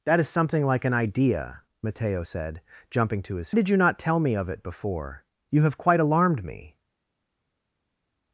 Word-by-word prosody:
"That 165 +3 +4
is 160 - +2
something 160 -3 +1
like 130 -2 +1
an 130 -2 +1
idea!" 115 - 0 0.2
Matteo 105 -4 -3
said, 80 -1 -7 0.3
jumping 110 -3 -1
to 95 - -9
his 85 -2 -8
did 225 -4 +3
you 200 - +4
not 175 -2 +4
tell 160 0 0
me 140 -8 +1
of 95 -3 -3
it 95 - -9
before? 85 -6 -8 0.3
You 150 +1 +5
have 155 -3 +2
quite 175 -1 +4
alarmed 160 - +3
me. 75 -1 -15
120 Hz, 175 wpm, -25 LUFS, -, 0.3 s, You